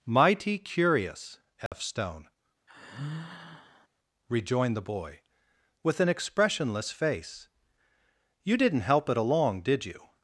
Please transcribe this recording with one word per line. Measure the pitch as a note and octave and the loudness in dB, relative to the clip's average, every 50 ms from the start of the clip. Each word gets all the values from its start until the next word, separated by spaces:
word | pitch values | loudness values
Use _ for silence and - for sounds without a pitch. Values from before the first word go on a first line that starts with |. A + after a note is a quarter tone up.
| _ | _
"Mighty | A#2+ A2+ C3 D3 F3+ G#3 G3+ - G#3 G#3 | 4 6 6 8 6 6 2 0 -4 -4
curious, | G3 - - - E3+ E3+ F3 D#3+ B2 F#2+ E2+ - - - - - _ _ _ _ _ | -4 -6 -4 0 2 4 4 4 4 2 -2 -6 -12 -16 -18 -20 _ _ _ _ _
F. | - - - - | -10 -10 -8 -6
Stone," | - - - - G#2 F2+ D#2+ D#2+ D2+ _ _ _ _ _ _ _ _ _ - - - - - B2 C#3+ D3 D#3 D#3+ E3 E3+ F3+ E3+ E3 E3 D#3+ - - - - _ _ _ _ _ _ _ _ _ _ _ | -8 -8 -4 -4 -6 -6 -6 -10 -16 _ _ _ _ _ _ _ _ _ -20 -20 -20 -18 -12 -10 -10 -8 -8 -10 -12 -14 -16 -18 -18 -20 -20 -20 -20 -20 -20 _ _ _ _ _ _ _ _ _ _ _
rejoined | A#2+ A#2 G2+ - B2+ B2 B2+ B2 A2+ | -2 -2 0 0 0 2 2 2 0
the | G#2+ F#2+ - | -2 -4 -6
boy, | G#2+ G2 E2 D2+ D2 - _ _ _ _ _ _ _ _ _ _ _ _ | -6 -6 -6 -8 -14 -18 _ _ _ _ _ _ _ _ _ _ _ _
with | _ E3 D3+ - | _ -2 2 2
an | F#3 F3 | 2 2
expressionless | E3+ E3+ - - _ - G#3 G#3 - - D#3+ A#2+ G#2 G#2 A2 - | 2 -2 -6 -4 _ 2 2 2 2 -2 -2 -2 -2 -4 -4 -6
face. | - - D#3 D#3 B2 E2 E2 - - - - _ _ _ _ _ _ _ _ _ _ _ _ _ _ _ _ _ _ _ _ | -6 -2 -2 -2 -2 -2 -8 -14 -16 -18 -20 _ _ _ _ _ _ _ _ _ _ _ _ _ _ _ _ _ _ _ _
"You | F#3 A3+ | -2 2
didn't | A#3 C4 A#3+ E3 B2 F#2 A2+ | 4 4 2 2 2 2 4
help | C#3 D3+ - - | 2 2 4 2
it | B2 A#2 | 0 0
along, | A2 A#2+ D3 E3 D#3 A#2+ F#2+ F#2 | 2 2 2 2 2 0 0 -2
did | F2 B2+ C#3 C3+ - | 0 0 0 0 0
you? | G2 - - - _ _ _ | -10 -12 -14 -18 _ _ _